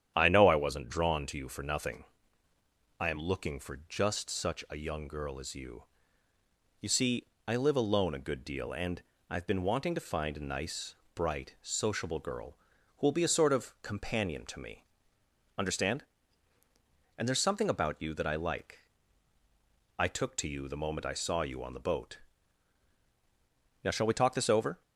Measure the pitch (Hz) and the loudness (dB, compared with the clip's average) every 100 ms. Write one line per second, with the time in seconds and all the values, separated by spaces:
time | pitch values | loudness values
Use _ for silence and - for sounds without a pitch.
0 | _ 80 85 98 98 78 71 69 60 80 | _ 4 6 10 10 8 2 -2 -6 0
1 | 85 76 69 73 64 - 71 76 - 58 | 2 2 -2 -8 -8 -8 -4 -4 -4 -8
2 | - _ _ _ _ _ _ _ _ _ | -16 _ _ _ _ _ _ _ _ _
3 | 85 78 82 92 82 69 - 67 - - | -2 -2 -2 -2 -2 -6 -8 -12 -10 0
4 | 101 - - - 90 82 - 76 78 78 | 0 0 -6 -4 -4 -4 -8 -6 -4 -6
5 | 73 76 73 67 65 67 64 57 - _ | -6 -6 -6 -6 -10 -10 -12 -14 -18 _
6 | _ _ _ _ _ _ _ _ 104 - | _ _ _ _ _ _ _ _ -2 2
7 | 127 120 - _ - 120 139 139 107 104 | 2 0 -4 _ -2 2 4 4 4 4
8 | 90 69 67 69 71 65 62 65 90 87 | 2 0 -4 -6 -4 -6 -4 -4 -4 -4
9 | - _ _ 87 87 95 90 123 175 170 | -8 _ _ -6 0 0 2 0 0 -4
10 | - 82 76 76 71 67 - - - - | -2 -2 -2 -4 -4 -4 -4 -8 -10 -16
11 | _ - 82 71 67 - - - 110 101 | _ -2 -2 -2 -8 -16 -8 -2 0 -2
12 | 90 80 - 60 57 - _ _ _ _ | -4 -4 -4 -8 -10 -16 _ _ _ _
13 | 143 151 165 - 151 131 - _ - 104 | 2 4 2 4 4 4 0 _ -8 -6
14 | - 117 98 67 53 - 58 55 _ _ | -2 0 0 -4 -10 -12 -12 -14 _ _
15 | _ _ _ _ _ - 92 - 95 135 | _ _ _ _ _ -4 -2 0 0 0
16 | - _ _ _ _ _ _ _ _ _ | -6 _ _ _ _ _ _ _ _ _
17 | _ - 117 131 196 208 202 101 78 73 | _ -4 0 2 2 2 0 2 0 -2
18 | 80 80 78 78 85 69 - - _ _ | -4 -2 -2 0 -2 -4 -8 -20 _ _
19 | _ _ _ _ _ _ _ _ _ - | _ _ _ _ _ _ _ _ _ -2
20 | 90 - 131 - 76 69 69 71 78 78 | -2 0 -4 -4 -6 -6 -6 -4 -4 -4
21 | 67 67 - 85 76 64 64 64 90 73 | -4 -6 -2 -2 -2 -6 -10 -6 -2 -2
22 | - - - _ _ _ _ _ _ _ | -4 -18 -20 _ _ _ _ _ _ _
23 | _ _ _ _ _ _ _ _ 95 - | _ _ _ _ _ _ _ _ -4 0
24 | 110 - 127 - - 110 123 165 _ | 2 4 2 2 2 2 2 -8 _